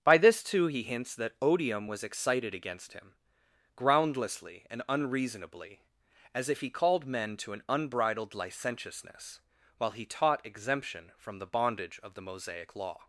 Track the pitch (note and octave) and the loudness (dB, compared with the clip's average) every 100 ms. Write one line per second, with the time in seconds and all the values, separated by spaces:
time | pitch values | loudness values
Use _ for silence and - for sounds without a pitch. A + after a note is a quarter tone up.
0 | - D#3+ G#3+ A3+ - G3 E3+ C3+ A2 A#2+ | 10 10 10 8 0 2 2 0 -4 -6
1 | B2 - A2+ _ C#3 F3 C#3 G#2 G#2 G#2 | -6 -6 -6 _ 4 4 2 -2 -4 -8
2 | G#2+ - - B2+ A2+ F#2+ F#2 F2+ - F2+ | -8 -2 0 0 -2 -8 -10 -10 -14 -18
3 | G2 _ _ _ _ _ _ - B2+ D3 | -20 _ _ _ _ _ _ 0 4 6
4 | D#3+ C3 G#2+ - F2 F2 - A#2 B2 C#3 | 4 0 -4 -6 -12 -18 -12 -10 -2 -2
5 | C#3 C3 B2+ G#2+ E2 F2 F2 G2+ _ _ | 0 -2 -4 -6 -14 -14 -16 -18 _ _
6 | _ _ - B2 C3 C#3 C3+ - F3 F3+ | _ _ -8 -6 -2 -2 -4 2 4 4
7 | C3+ B2 G#2+ G#2 - G#2 - C#3 D3+ B2 | 0 -4 -4 -6 -10 -10 -2 -2 0 0
8 | A2 A2 G#2+ G#2 F2+ - B2 A#2 G2+ - | 0 0 -6 -6 -8 -6 -6 -6 -10 -12
9 | - - - - _ _ _ _ A2+ G#2+ | -16 -18 -18 -18 _ _ _ _ -4 -4
10 | G#2+ - D#3 D3 A2+ G2+ A2 C#3 - F2 | -12 2 2 2 -4 -10 -2 -2 -4 -12
11 | E2+ _ - G2 F#2+ A#2 A#2+ G2+ E2+ - | -16 _ -12 -10 -2 2 2 0 -8 -10
12 | G#2 G2 F#2+ F#2 F#2 E2+ E2+ G2+ F#2+ E2 | -16 -12 -10 -10 -10 -10 -12 -8 -8 -8